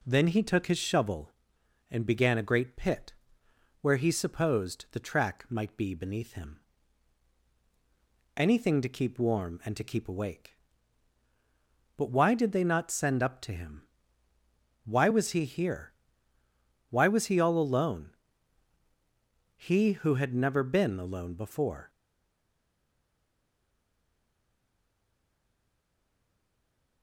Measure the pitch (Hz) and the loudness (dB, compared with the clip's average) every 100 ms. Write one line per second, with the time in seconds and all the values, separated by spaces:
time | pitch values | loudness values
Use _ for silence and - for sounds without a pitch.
0 | 131 131 165 196 - 175 - - - 165 | 0 2 4 2 2 0 0 -2 2 0
1 | 104 82 76 _ _ _ _ _ _ 120 | 0 -4 -8 _ _ _ _ _ _ -4
2 | 113 120 123 117 101 120 127 - 190 - | 0 2 4 2 2 0 0 -4 -4 -4
3 | - - _ _ _ _ _ _ 143 135 | -8 -20 _ _ _ _ _ _ 0 2
4 | 165 156 170 - 165 117 92 - - - | 2 0 -4 0 0 2 -2 -10 -10 -10
5 | - 156 110 - - 113 107 - 101 85 | -2 0 0 -4 -8 -6 -6 -6 -6 -6
6 | 90 104 113 - 76 78 _ _ _ _ | -6 -8 -8 -12 -14 -18 _ _ _ _
7 | _ _ _ _ _ _ _ _ _ _ | _ _ _ _ _ _ _ _ _ _
8 | _ _ _ - 165 233 202 147 127 - | _ _ _ 0 2 4 2 0 0 -2
9 | 123 - 117 110 90 82 - 104 - 113 | -4 0 0 0 -2 -8 -10 -8 -4 -6
10 | - 92 104 80 - _ _ _ _ _ | -4 -6 -6 -8 -20 _ _ _ _ _
11 | _ _ _ _ _ _ _ _ _ - | _ _ _ _ _ _ _ _ _ -6
12 | 131 127 165 240 226 190 175 170 - - | 0 4 4 4 0 2 2 0 -2 -2
13 | 143 131 127 127 - 87 82 73 _ _ | 0 2 0 -4 -10 -10 -10 -16 _ _
14 | _ _ _ _ _ _ _ _ 107 117 | _ _ _ _ _ _ _ _ -2 2
15 | 175 220 - 175 139 - 175 82 73 _ | 4 4 0 -2 -2 -2 -2 -4 -10 _
16 | _ _ _ _ _ _ _ _ _ 120 | _ _ _ _ _ _ _ _ _ 2
17 | 165 220 - 185 170 170 147 127 160 87 | 4 4 2 2 4 2 2 2 0 -4
18 | 76 _ _ _ _ _ _ _ _ _ | -10 _ _ _ _ _ _ _ _ _
19 | _ _ _ _ _ _ - 185 214 185 | _ _ _ _ _ _ 0 2 2 2
20 | 160 131 139 123 135 139 131 180 165 95 | 0 0 0 0 0 0 0 0 0 -2
21 | 90 92 87 87 107 - 135 73 - _ | -6 -6 -8 -8 -8 -4 -4 -4 -14 _
22 | _ _ _ _ _ _ _ _ _ _ | _ _ _ _ _ _ _ _ _ _
23 | _ _ _ _ _ _ _ _ _ _ | _ _ _ _ _ _ _ _ _ _
24 | _ _ _ _ _ _ _ _ _ _ | _ _ _ _ _ _ _ _ _ _
25 | _ _ _ _ _ _ _ _ _ _ | _ _ _ _ _ _ _ _ _ _
26 | _ _ _ _ _ _ _ _ _ _ | _ _ _ _ _ _ _ _ _ _